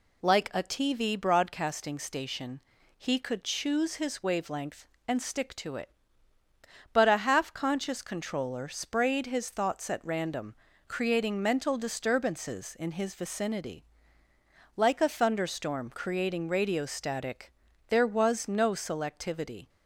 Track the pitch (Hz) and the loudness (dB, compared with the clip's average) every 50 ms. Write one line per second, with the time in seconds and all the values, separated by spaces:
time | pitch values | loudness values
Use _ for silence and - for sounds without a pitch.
0 | _ _ _ _ - 175 190 208 208 - - 185 185 - - - 277 277 277 233 | _ _ _ _ 4 6 6 6 4 2 -2 -2 -2 -2 -2 -2 0 0 0 0
1 | 226 214 214 202 185 190 175 175 180 180 - - 165 151 151 - - 151 147 147 | 0 0 0 0 4 6 6 6 4 2 -2 -4 -4 -2 -4 -4 -8 -8 -6 -6
2 | - - - 139 135 131 - - 131 123 127 135 _ _ _ _ _ _ _ _ | -8 -6 -6 -6 -6 -6 -8 -8 -8 -10 -10 -12 _ _ _ _ _ _ _ _
3 | - - 254 254 - - 247 185 - - - - - 285 294 302 320 320 - - | -2 0 0 0 0 -4 -4 -4 -4 -6 -6 -2 -2 0 0 2 0 -2 -2 -4
4 | 311 285 - - - 190 180 170 160 - 151 147 143 147 - - - _ _ _ | -4 -4 -4 -2 0 0 0 0 -2 -4 -6 -6 -6 -8 -10 -14 -20 _ _ _
5 | _ - 247 247 - - - 277 262 - - - - 160 135 113 - _ _ _ | _ 0 0 0 0 -2 -4 -4 -4 -4 -8 -10 -8 -6 -6 -6 -8 _ _ _
6 | _ _ _ _ _ _ _ _ _ _ _ _ - _ - - - _ _ 226 | _ _ _ _ _ _ _ _ _ _ _ _ -20 _ -20 -20 -20 _ _ 6
7 | 220 220 208 208 202 254 269 302 320 - _ - - 269 285 269 - - 262 - | 8 8 6 4 4 4 4 4 4 0 _ -2 0 0 0 0 0 -4 -6 -6
8 | - - 202 170 - - - 147 131 127 127 123 131 147 - - - _ - 226 | -6 -8 -8 -6 -6 -4 -2 -2 -2 -2 -4 -6 -6 -8 -8 -10 -10 _ 0 2
9 | 240 262 269 277 262 247 254 247 233 - - - 196 190 - - - - 175 - | 2 2 2 0 -2 -2 -2 -4 -4 -4 -4 -2 0 0 -2 -4 -4 -6 -6 -4
10 | - 165 160 160 165 160 151 127 107 107 110 _ _ _ _ _ _ _ - - | -2 -2 -2 0 0 -2 -2 -6 -8 -8 -14 _ _ _ _ _ _ _ -6 -2
11 | 240 233 233 226 214 214 208 196 196 208 247 262 - 302 269 240 226 226 - - | 0 2 2 2 2 0 -2 0 2 2 2 2 2 0 -2 -2 -2 -6 -6 -2
12 | - 226 233 262 254 233 165 - - 147 120 95 - - - - 165 170 156 175 | 0 2 2 2 2 -2 -4 -4 -6 -8 -8 -8 -10 -12 -10 -6 -6 -6 -4 -4
13 | 196 190 - - 180 - - - 208 208 220 202 151 123 85 - _ _ _ _ | -6 -6 -6 -8 -8 -8 -4 -4 -4 -2 -2 -4 -6 -8 -12 -14 _ _ _ _
14 | _ _ _ _ _ _ _ _ _ _ _ - - _ _ - 214 240 269 - | _ _ _ _ _ _ _ _ _ _ _ -20 -20 _ _ 4 6 6 6 6
15 | 320 302 - - 240 226 220 202 185 170 - - - 156 143 135 123 117 - - | 2 2 4 2 2 4 4 2 0 -2 -2 -4 -4 -2 -2 -2 -4 -8 -8 -6
16 | - 180 180 185 185 190 180 170 165 165 180 190 208 202 180 156 147 143 - - | -4 -2 0 0 0 0 0 -2 -2 0 2 2 2 2 2 0 0 -2 -6 -6
17 | - 147 135 135 127 131 120 _ - - _ _ _ _ _ _ _ _ 220 226 | -4 -4 -4 -2 -4 -6 -8 _ -14 -20 _ _ _ _ _ _ _ _ 4 4
18 | 247 233 202 220 220 226 240 226 - - 202 208 226 226 196 - - - 165 156 | 4 4 4 4 4 4 2 0 -4 -2 2 2 4 2 2 -2 -4 -4 -2 -2
19 | 151 147 _ _ - 180 160 160 156 - 120 98 143 _ _ _ _ | -2 -4 _ _ -6 -4 -4 -4 -6 -8 -8 -14 -16 _ _ _ _